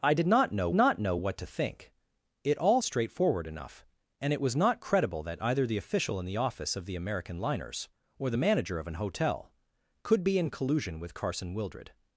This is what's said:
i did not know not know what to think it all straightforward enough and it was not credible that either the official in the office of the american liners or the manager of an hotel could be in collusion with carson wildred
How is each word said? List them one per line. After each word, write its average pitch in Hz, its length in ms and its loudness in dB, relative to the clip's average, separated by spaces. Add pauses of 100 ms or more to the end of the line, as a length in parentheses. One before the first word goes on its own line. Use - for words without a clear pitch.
i 147 100 6
did 160 120 4
not 226 260 4
know 92 220 2
not 240 260 4
know 95 180 2
what 92 240 0
to 90 80 -8
think - 460 -6 (520)
it 143 120 2
all 226 260 4
straightforward 117 640 0
enough 78 380 -10 (360)
and 143 120 0
it 143 80 0
was 127 140 0
not 202 240 2
credible 101 440 0
that 82 200 -6
either 127 240 0
the 113 100 0
official 101 420 -2
in 90 60 -4
the 95 120 -4
office - 400 -4
of 90 80 -8
the 95 100 -6
american 87 460 -4
liners 101 480 -4 (280)
or 135 140 -2
the 117 60 0
manager 127 440 2
of 78 80 -4
an 82 80 -6
hotel 101 560 -4 (520)
could 208 200 4
be 190 140 2
in 170 140 2
collusion 127 500 -2
with 85 140 -8
carson 90 400 -4
wildred 95 380 -8 (240)